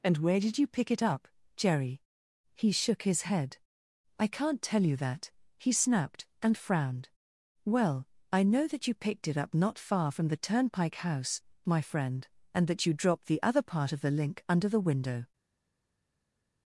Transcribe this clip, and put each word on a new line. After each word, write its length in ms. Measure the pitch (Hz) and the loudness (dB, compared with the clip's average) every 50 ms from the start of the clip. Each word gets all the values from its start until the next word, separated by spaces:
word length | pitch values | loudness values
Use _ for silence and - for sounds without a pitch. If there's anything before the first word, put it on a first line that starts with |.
| - | 4
"And 140 | 190 170 | 2 2
where 220 | 147 156 170 185 202 | 4 2 2 2 2
did 180 | 196 220 220 | 2 0 2
you 80 | - 285 | 0 0
pick 240 | - - 254 233 - | 0 0 -4 -2 -2
it 140 | 233 - - | 0 0 2
up, 240 | 208 147 - _ - _ _ _ _ _ | 0 0 -2 _ -16 _ _ _ _ _
Jerry?" 460 | - - 190 160 143 131 123 131 - _ _ _ _ _ _ _ _ _ _ _ | 0 2 2 2 2 0 -2 -6 -10 _ _ _ _ _ _ _ _ _ _ _
He 160 | - - 214 | 0 0 2
shook 320 | 185 - - - 214 - - | 2 2 0 0 -2 0 0
his 200 | 196 175 - - | 0 0 0 0
head. 340 | 180 208 175 135 131 - _ _ _ _ _ _ _ _ _ _ _ _ | 0 0 0 0 -2 -6 _ _ _ _ _ _ _ _ _ _ _ _
"I 100 | - 220 | -2 -2
can't 340 | 208 - - 277 311 302 226 | -2 -2 -2 -2 -2 -2 -4
tell 220 | - - 214 220 190 | -4 0 2 2 4
you 120 | 160 139 | 2 2
that," 340 | 131 143 127 127 - - - _ - - - _ | 0 -2 -4 -6 -6 -12 -18 _ -20 -20 -20 _
he 140 | _ - 262 | _ -2 0
snapped, 560 | 233 - - 254 247 196 139 - - - - _ _ _ | 2 2 2 2 2 0 0 -2 -6 -16 -20 _ _ _
and 160 | - 226 220 | 0 0 0
frowned. 520 | - - - 196 160 143 131 127 127 127 _ _ _ _ _ _ _ _ _ _ _ _ | 0 0 0 0 0 2 0 -4 -6 -10 _ _ _ _ _ _ _ _ _ _ _ _
"Well, 420 | 208 220 247 226 165 139 131 131 _ - - _ _ - | -2 0 2 2 2 0 -2 -6 _ -20 -20 _ _ 2
I 100 | 190 196 | 2 4
know 240 | 196 220 262 311 | 4 4 4 2
that 200 | 311 - 262 - | 0 -2 -4 -4
you 80 | 247 226 | -4 -4
picked 320 | _ - 214 214 - - | _ -4 -4 -4 -4 -4
it 100 | 156 143 | -4 -2
up 160 | 147 143 139 - | -2 -2 0 0
not 240 | 156 180 220 208 | 2 2 0 -2
far 340 | - - - 208 185 160 143 | -6 -4 -2 -2 0 0 -2
from 180 | - - 165 151 | -2 -2 -2 -2
the 80 | 156 | -2
Turnpike 580 | - - - 208 240 262 233 - 190 175 160 - | -4 -2 -2 0 0 0 0 0 -2 -2 -2 -2
House, 460 | - - 175 151 135 127 - - - _ - - _ _ | -4 -4 -4 -4 -4 -4 -6 -8 -8 _ -18 -20 _ _
my 160 | 180 170 160 | 0 0 0
friend, 460 | 147 - - 156 135 127 127 131 131 _ _ - - _ - | 0 -2 -4 -2 -2 -2 -4 -6 -8 _ _ -20 -20 _ 0
and 140 | 180 175 | 0 2
that 180 | 156 170 - - | 2 0 0 0
you 80 | 170 160 | 0 0
dropped 340 | 147 - 185 170 - _ | 2 2 2 2 0 _
the 140 | - 156 156 - | -2 0 2 2
other 180 | 214 247 294 | 2 2 2
part 300 | - - - 160 139 131 | -2 0 -2 -2 -2 -2
of 100 | 156 139 | -2 -2
the 100 | - 143 | -2 0
link 320 | 143 151 151 143 190 - _ - | 0 0 -2 -2 -4 -8 _ 0
under 200 | 175 175 185 202 | 2 2 2 2
the 120 | 220 220 | 0 2
window." 460 | 185 170 143 135 127 131 123 120 117 _ _ _ _ _ _ _ _ _ _ _ _ _ _ _ _ _ _ _ _ _ _ _ _ _ _ _ _ _ | 2 2 0 0 -2 -4 -6 -6 -8 _ _ _ _ _ _ _ _ _ _ _ _ _ _ _ _ _ _ _ _ _ _ _ _ _ _ _ _ _